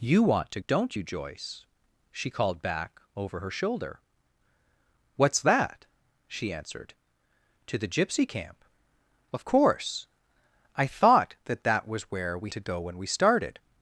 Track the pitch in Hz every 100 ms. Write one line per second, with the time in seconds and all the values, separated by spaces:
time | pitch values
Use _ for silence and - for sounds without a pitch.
0 | 117 185 220 101 76 104 - 147 254 107
1 | 82 87 71 - - - _ _ _ _
2 | _ - 131 - 104 85 95 80 82 -
3 | _ - 98 87 95 - 190 240 104 -
4 | _ _ _ _ _ _ _ _ _ _
5 | _ - 139 - 170 247 - - _ _
6 | _ _ _ - 107 82 73 - - _
7 | _ _ _ _ _ _ - 107 101 147
8 | 190 - 277 110 - - _ _ _ _
9 | _ _ _ 123 - 262 285 - - -
10 | - _ _ _ _ _ _ - 139 -
11 | 220 233 101 - - 123 117 110 - 110
12 | - 95 90 87 104 113 98 87 87 87
13 | 95 - 190 240 73 - _ _